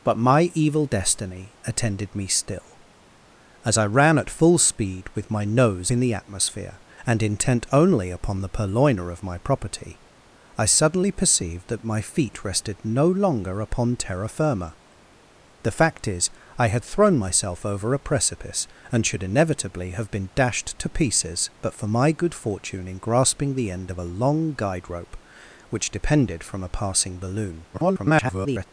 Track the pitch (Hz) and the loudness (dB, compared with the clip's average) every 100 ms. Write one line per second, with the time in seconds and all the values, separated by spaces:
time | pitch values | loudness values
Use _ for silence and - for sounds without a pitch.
0 | - 107 123 143 175 160 151 151 147 107 | 2 4 4 6 4 2 2 2 0 0
1 | 90 - 98 92 98 - - - 110 98 | 0 -2 -4 -10 -16 -12 -6 -2 -2 -2
2 | 101 101 95 - - 95 - - - _ | -6 -6 -2 -2 -2 -12 -12 -20 -20 _
3 | - - _ _ - - 120 113 104 117 | -20 -20 _ _ -20 -6 0 2 4 6
4 | 151 151 - - 165 170 - - 101 92 | 6 6 2 4 6 8 4 2 -4 -4
5 | - - - 107 104 117 120 90 90 123 | -8 -8 -4 -2 2 4 4 2 -2 0
6 | 127 101 - 98 - 104 92 95 - - | 0 -2 -6 -6 -4 -4 -12 -14 -20 -8
7 | - 113 107 104 - 120 - 139 180 147 | 0 2 2 0 2 2 4 4 6 4
8 | 90 90 - 95 95 - 101 107 147 104 | 0 -4 -4 -4 -2 -2 0 4 4 4
9 | 87 87 92 87 - 135 101 - - - | -4 -8 -8 -6 -2 -2 -2 -10 -14 -18
10 | - - _ - - - 113 - 156 185 | -20 -20 _ -20 -12 -2 2 4 4 2
11 | 196 - - - 87 85 - 110 110 107 | 0 0 0 0 -2 -8 -6 -6 -2 -2
12 | - - 123 - 101 90 - 95 110 120 | -2 -2 -2 -4 -6 -4 -6 -8 -2 2
13 | 165 185 196 123 92 98 107 - 120 123 | 2 4 2 0 -4 -6 -4 0 0 0
14 | - 90 107 - 156 110 85 - _ - | -4 -6 -6 0 0 0 -6 -12 _ -20
15 | - - _ _ - _ 113 - 160 - | -20 -20 _ _ -20 _ -4 2 0 0
16 | - 87 - - - - 117 117 - - | -6 -4 -4 -6 -16 -2 0 0 -2 2
17 | 208 151 95 - 101 90 107 101 110 139 | 4 4 2 -2 -2 -6 -6 -4 -2 -2
18 | - 147 - - - - - - - 117 | 0 0 0 -4 -10 -8 -10 -14 -2 -2
19 | 107 - 92 113 160 139 98 87 90 90 | 0 -4 0 2 2 0 -4 -8 -8 -8
20 | 110 104 95 - 127 - - - - - | -6 -6 -4 0 0 0 -8 -8 -4 0
21 | 139 - 82 87 - - 113 - 104 117 | 2 0 -2 -6 -6 -4 -8 -6 -2 2
22 | 143 160 170 - 117 92 - 98 92 92 | 2 2 -4 -2 -6 -4 -8 -10 -10 -8
23 | 113 120 131 - 143 131 110 90 92 90 | 0 2 2 0 -2 -2 -4 -4 -8 -8
24 | 87 90 127 151 160 139 104 90 - 87 | -6 -2 0 2 -2 -2 -4 -4 -8 -12
25 | - - - - - - - 110 - 101 | -10 -16 -18 -20 -20 -20 -8 -6 -6 -2
26 | - 151 110 82 - 98 92 - 101 95 | 2 4 2 -2 -10 -10 -6 -4 -2 -2
27 | 95 90 92 101 101 80 82 - 175 196 | -2 -6 -6 -6 -6 -10 -14 -2 0 0
28 | 151 156 - 92 117 117 - | 2 2 2 -4 -4 -4 -6